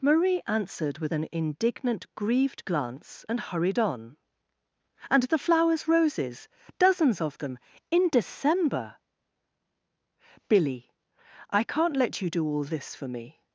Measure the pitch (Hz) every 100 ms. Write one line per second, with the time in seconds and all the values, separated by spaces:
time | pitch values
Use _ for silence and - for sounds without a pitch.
0 | 269 320 370 359 - 220 190 - 151 147
1 | 156 156 156 165 156 151 226 - 247 226
2 | - - 214 247 269 - - 160 120 127
3 | - - - 233 - 175 180 196 214 120
4 | 113 - _ _ _ _ _ _ _ _
5 | - 269 247 311 - 330 330 330 - 330
6 | 320 - 131 123 - _ - _ 370 370
7 | 302 196 156 - 139 127 _ _ _ 349
8 | 370 247 - - 285 359 320 139 110 -
9 | _ _ _ _ _ _ _ _ _ _
10 | _ _ _ - _ 202 147 127 _ _
11 | _ _ - - - 208 226 302 339 277
12 | 233 - 180 170 156 147 143 156 - -
13 | 131 123 117 _ _